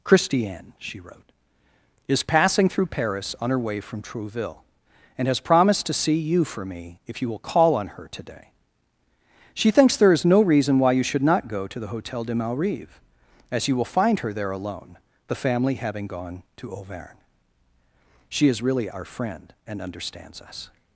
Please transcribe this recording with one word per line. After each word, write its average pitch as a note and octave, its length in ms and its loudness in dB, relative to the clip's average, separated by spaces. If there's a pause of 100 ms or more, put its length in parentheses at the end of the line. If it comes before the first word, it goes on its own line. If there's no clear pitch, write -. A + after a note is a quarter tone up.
"Christiane," A2+ 760 2
she - 200 -14
wrote, - 320 -20 (760)
"is C3+ 160 0
passing F3+ 460 4
through F#3+ 180 0
Paris G2+ 520 -4
on A#2+ 100 -2
her C3 100 2
way G#2+ 200 -4
from G#2 220 -10
Trouville, G#2 640 -8 (540)
and - 100 0
has C3 120 0
promised F#3 460 4
to D#3+ 80 -4
see D#3 240 0
you E3 260 0
for G#2+ 220 -6
me F2 400 -12
if - 160 -10
you B2 80 -2
will G#2+ 100 -8
call E3 360 2
on G#2 140 -2
her E2 180 -16
today. D#2+ 420 -16 (1040)
She - 160 2
thinks B3+ 260 6
there G3 180 6
is D#3+ 120 0
no F#3 160 8
reason C#3+ 380 4
why B2+ 140 4
you C3 100 2
should C3+ 200 -2
not D#3 240 2
go G2+ 200 -6
to - 120 -10
the G#2+ 100 -8
Hotel A#2 340 -8
de A#2 100 -6
Malrive, B2 680 -4 (520)
as A#2+ 160 -2
you C#3 80 0
will A#2+ 100 0
find G#3 340 2
her G#2+ 140 -4
there G2+ 180 -4
alone, F#2+ 460 -8 (300)
the C3 80 -4
family B2+ 400 0
having G#2 320 -6
gone F2+ 360 -10 (140)
to - 160 -12
Auvergne. F#2 460 -14 (1080)
She - 180 2
is A2+ 140 2
really B2 280 -2
our F2+ 160 -10
friend F#2 480 -10 (140)
and G#2 140 -8
understands F2 600 -12
us." - 300 -18 (240)